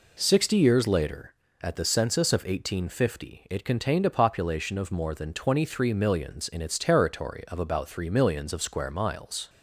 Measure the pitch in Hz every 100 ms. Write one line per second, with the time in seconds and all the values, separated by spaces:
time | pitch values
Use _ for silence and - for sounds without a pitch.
0 | _ - - 196 - 214 135 123 117 92
1 | 73 - - _ _ _ 90 85 82 -
2 | 117 165 170 110 92 95 - 95 87 -
3 | 120 - 120 - _ 98 - 120 - 165
4 | 190 - 117 - 85 80 - 98 95 90
5 | 80 76 80 - - 139 156 - 123 101
6 | 104 90 69 - - 87 78 - - 165
7 | 90 - - - - 85 80 78 - -
8 | 82 110 123 73 73 87 - - 69 78
9 | 107 - - - - _